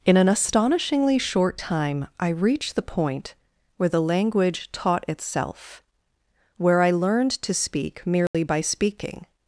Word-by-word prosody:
In 185 0 +6
an 185 0 +6
astonishingly 270 - +3
short 185 -6 0
time 145 -4 -3
I 180 - 0
reached 210 - -1
the - - -3
point 150 -7 -4 0.4
where 180 - +2
the 165 -1 +1
language 185 +1 0
taught 180 -2 -1
itself 155 - -6 0.7
where 175 -1 +4
I 175 - +5
learned 215 +9 +1
to 195 - -2
speak 150 -4 -3
merely 175 -2 0
by 155 -1 -1
speaking. 205 +6 -3
180 Hz, 140 wpm, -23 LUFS, 165-210 Hz, 0.7 s, In